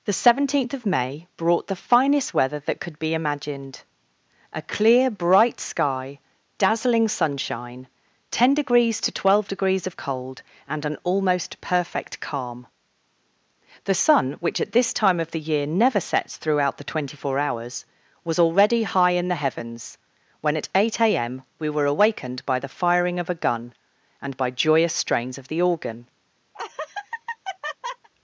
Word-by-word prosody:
The 205 - 0
Seventeenth 270 +3 +3
of 265 -3 -5
May 155 - -2
brought 170 +1 +1
the 195 - -2
finest 265 +8 +3
weather 135 +3 +1
that - - -3
could 165 -4 -8
be 160 +1 -2
imagined. 145 -3 -4 0.7
A 155 - -6
clear, 235 +9 +4
bright 195 +4 +4
sky, 135 0 -3 0.4
dazzling 225 +3 +3
sunshine, 130 - -3 0.4
ten 255 +4 +4
degrees 240 -6 +3
to - - +1
twelve 200 +1 +2
degrees 190 -2 0
of 185 - -6
cold, 130 -1 -6 0.3
and 150 +1 -4
an 150 0 -3
almost 180 -1 0
perfect 180 -1 -2
calm. 125 -3 -6 1.2
The 195 - +1
sun, 190 - +3
which 170 - -1
at - - -2
this 245 +1 +3
time 190 -7 +2
of 165 -1 -3
the 160 - -4
year 150 -2 -1
never 205 - +3
sets - - -2
throughout 145 -3 0
the 145 - -9
twenty 150 -3 -4
four 140 -1 -3
hours, 125 -4 -3 0.4
was 165 +1 -2
already 200 +7 +5
high 185 -4 +3
in 180 0 0
the 180 - 0
heavens, 115 -6 -6 0.4
when 150 0 +1
at 155 - -5
eight 210 +4 +2
A 225 -2 +4
M 125 +2 -4 0.2
we 155 -1 -2
were 150 -1 0
awakened 145 - +1
by 130 -2 +2
the 135 +1 -8
firing 175 0 +1
of 175 +1 -5
a 180 - 0
gun, 120 -6 -2 0.5
and 135 -1 -7
by 130 -1 -1
joyous 155 +6 +3
strains 125 +2 -1
of 135 -1 -13
the 160 +4 -2
organ. 155 -10 -1
165 Hz, 155 wpm, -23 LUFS, 140-200 Hz, 1.2 s, already